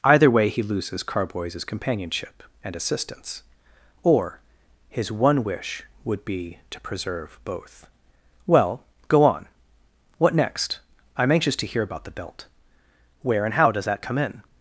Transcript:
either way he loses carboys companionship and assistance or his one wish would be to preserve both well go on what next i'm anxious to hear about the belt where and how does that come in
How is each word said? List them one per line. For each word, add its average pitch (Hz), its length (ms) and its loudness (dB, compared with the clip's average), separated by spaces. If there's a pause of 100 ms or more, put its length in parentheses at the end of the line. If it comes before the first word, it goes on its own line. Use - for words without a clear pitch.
either 143 280 8
way 110 180 4
he 113 140 -4
loses 101 400 -4
carboys 90 600 -6
companionship - 800 -6 (200)
and 90 120 -8
assistance - 680 -8 (600)
or 117 380 2 (480)
his 110 220 -6
one 123 340 4
wish - 420 -8 (200)
would 107 200 -4
be 87 340 -6 (120)
to - 100 -14
preserve 87 640 -8
both - 420 -10 (600)
well 123 380 4 (240)
go 151 140 6
on 101 260 2 (720)
what 160 160 2
next - 440 -2 (380)
i'm 127 140 0
anxious 156 260 0
to 107 100 -6
hear 113 160 -2
about 90 220 -8
the 85 60 -14
belt - 360 -14 (760)
where 107 220 0
and 113 100 -2
how 147 160 4
does 101 160 -4
that 104 160 -4
come 123 160 -4
in 127 240 -6 (180)